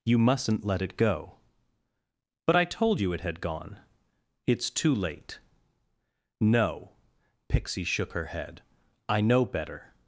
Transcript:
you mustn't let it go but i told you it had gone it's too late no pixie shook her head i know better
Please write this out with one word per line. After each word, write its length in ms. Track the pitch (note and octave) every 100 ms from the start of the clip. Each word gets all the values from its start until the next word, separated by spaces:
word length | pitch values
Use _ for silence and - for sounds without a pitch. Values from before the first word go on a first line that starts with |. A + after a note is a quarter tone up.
you 120 | - A#2
mustn't 480 | A#2 C3+ - G#2+
let 160 | G2+ F#2
it 160 | F#2+ -
go 400 | A2+ D#2+ D#2+ - _ _ _ _ _ _ _ _ _ _ -
but 80 |
i 100 | E3+
told 360 | F3 - A3+ E3+
you 140 | F#2+
it 80 | F2+
had 200 | F2+ E2
gone 400 | E2+ D#2+ D#2 - - _ _ _ _ _ -
it's 220 | A#2+ -
too 260 | - D#3+
late 440 | A#2+ F2 D#2 - - _ _ _ _ _ _ _ _ _ _
no 520 | G#2+ A#2 F#2+ D#2 F#2+ _ _ _ _ _ _
pixie 340 | - - -
shook 300 | E2+ - F2+
her 120 | F2
head 380 | D#2 E2+ D2 - _ _ _ _ -
i 140 | G#2+
know 240 | A2 B2
better 480 | B2 F2 D#2 D2 - _